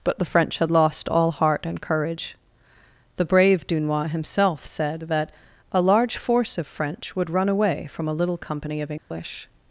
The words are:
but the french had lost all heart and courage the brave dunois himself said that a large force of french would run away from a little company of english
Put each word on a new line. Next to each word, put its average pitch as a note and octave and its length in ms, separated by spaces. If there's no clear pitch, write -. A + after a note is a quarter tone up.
but - 140
the F3+ 80
french - 320
had E3 140
lost D#3+ 380
all E3 220
heart D#3 340
and E3+ 160
courage D#3+ 560
the F3 80
brave F#3 420
dunois D3+ 400
himself D#3+ 580
said D#3+ 360
that D#3+ 280
a F#3 100
large G#3+ 360
force A#3+ 400
of D#3+ 100
french - 480
would F3+ 140
run F#3 200
away G3 420
from D#3 160
a D#3 60
little F3 240
company D3+ 440
of D3 100
english - 560